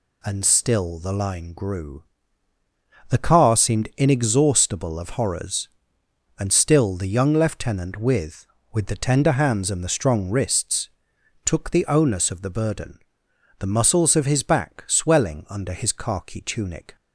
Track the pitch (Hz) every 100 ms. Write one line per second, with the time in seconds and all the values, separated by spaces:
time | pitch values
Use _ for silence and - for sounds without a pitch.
0 | _ _ - 98 92 - - 110 87 85
1 | 90 101 98 90 85 85 101 95 76 69
2 | _ _ _ _ _ _ _ _ _ -
3 | - 123 - 170 131 113 - 110 - -
4 | 139 135 113 120 151 - - 90 87 80
5 | - - 107 85 - - - _ _ _
6 | _ _ _ - 98 - - 151 107 90
7 | 98 110 139 156 160 - 127 98 90 104
8 | 117 123 78 - _ _ _ 110 98 -
9 | - 131 151 131 147 104 95 92 90 -
10 | 139 117 92 120 120 - - - - _
11 | _ _ _ _ - 160 - 175 185 147
12 | 156 92 - 90 98 101 110 104 85 -
13 | _ _ _ _ _ _ 95 107 113 175
14 | 165 160 135 143 - 156 80 - - -
15 | - 160 95 76 - 101 92 90 113 -
16 | - 92 - - - - 95 80 - _
17 | _